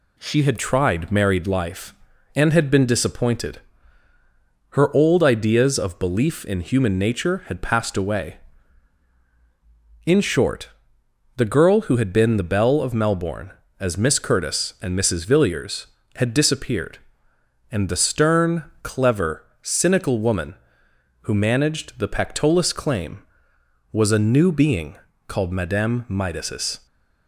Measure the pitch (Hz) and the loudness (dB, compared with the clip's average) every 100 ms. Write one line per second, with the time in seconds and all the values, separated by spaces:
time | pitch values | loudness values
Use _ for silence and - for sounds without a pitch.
0 | _ _ - 147 139 110 - 127 139 85 | _ _ -2 0 0 -2 -2 0 2 0
1 | 85 104 101 95 90 92 85 87 - _ | 0 2 2 0 0 -4 -4 -10 -18 _
2 | - _ _ - 151 165 143 139 123 120 | -20 _ _ 0 4 4 4 4 4 2
3 | 104 - 120 117 - - _ _ _ _ | 0 -2 -2 -2 -6 -12 _ _ _ _
4 | _ _ _ _ _ _ _ - 143 135 | _ _ _ _ _ _ _ 0 2 4
5 | 156 175 156 113 110 113 135 131 87 - | 4 4 4 2 2 2 2 0 -6 -4
6 | 92 92 151 - - 92 87 131 120 95 | -2 0 -2 -2 -6 -6 -2 0 2 0
7 | 101 120 175 185 - 90 - 117 - 107 | 0 -2 -4 -6 -8 -8 -2 -2 -2 -4
8 | 95 104 76 - - _ _ _ _ _ | -4 -4 -6 -16 -20 _ _ _ _ _
9 | _ _ _ _ _ _ _ _ _ - | _ _ _ _ _ _ _ _ _ -10
10 | - 196 - - 92 - - _ _ _ | 0 2 2 0 0 -2 -16 _ _ _
11 | _ _ _ - 110 127 175 214 214 120 | _ _ _ -4 0 4 6 4 2 0
12 | 101 101 113 110 85 98 120 147 135 117 | 2 2 2 2 0 0 2 2 0 -2
13 | 107 95 85 55 90 - _ _ 95 85 | 0 0 -4 -8 -14 -20 _ _ -6 0
14 | 123 - - 107 73 - - _ 92 90 | 0 0 0 0 0 -6 -8 _ -4 -2
15 | 92 87 87 147 120 78 67 - - _ | -2 -4 2 2 2 -2 -10 -12 -14 _
16 | _ - 123 120 147 135 - 107 - - | _ -4 -2 2 0 -2 -4 -6 -6 -16
17 | _ _ _ _ _ _ _ 104 95 87 | _ _ _ _ _ _ _ -4 -2 -2
18 | - - 156 165 170 170 - _ - - | -2 0 2 2 0 -2 -8 _ -12 0
19 | 127 104 82 78 _ _ - - 180 190 | 0 0 -4 -6 _ _ -6 0 2 2
20 | 147 117 113 101 73 - _ _ _ _ | 0 0 0 -2 -4 -14 _ _ _ _
21 | _ _ - 107 104 123 151 156 - - | _ _ -2 0 2 0 0 -4 -12 -8
22 | 104 - 98 - 147 175 160 - - 113 | -6 -4 -4 0 2 2 0 -4 -4 -4
23 | 78 - _ _ _ _ _ _ _ 104 | -6 -12 _ _ _ _ _ _ _ 0
24 | 104 110 107 131 185 143 151 95 76 - | 2 4 4 4 4 4 2 0 -6 -16
25 | _ _ - - 90 92 87 101 110 120 | _ _ -8 -4 -4 -4 -2 -2 -2 -4
26 | 117 98 92 78 - 64 - - _ _ | -4 -4 -4 -6 -10 -8 -8 -10 _ _
27 | _ _ | _ _